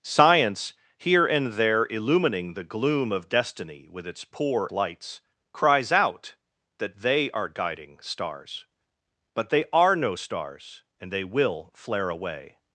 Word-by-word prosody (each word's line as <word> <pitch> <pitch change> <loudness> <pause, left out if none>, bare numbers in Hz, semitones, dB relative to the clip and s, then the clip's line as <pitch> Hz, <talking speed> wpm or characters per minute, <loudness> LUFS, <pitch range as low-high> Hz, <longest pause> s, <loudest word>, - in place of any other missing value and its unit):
Science, 150 - +5 0.2
here 175 -1 +4
and 135 -6 0
there 110 +1 +3
illumining 110 - 0
the 100 - -8
gloom 130 - -1
of 95 -4 -4
destiny 120 - -3
with 90 0 -13
its 90 - -11
poor 145 -3 -2
lights, - - -5 0.3
cries 135 -5 +3
out - - +2 0.4
that 100 - -7
they 135 +6 +1
are - - -4
guiding 70 -1 -7
stars. - - -8 0.7
But 115 -1 -3
they 150 +5 +2
are 175 +4 +6
no 165 - -2
stars, - - -10 0.2
and 95 - -14
they 95 -1 -3
will 125 +10 -1
flare 95 -3 -4
away. 85 -1 -9
115 Hz, 140 wpm, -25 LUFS, 95-145 Hz, 0.7 s, are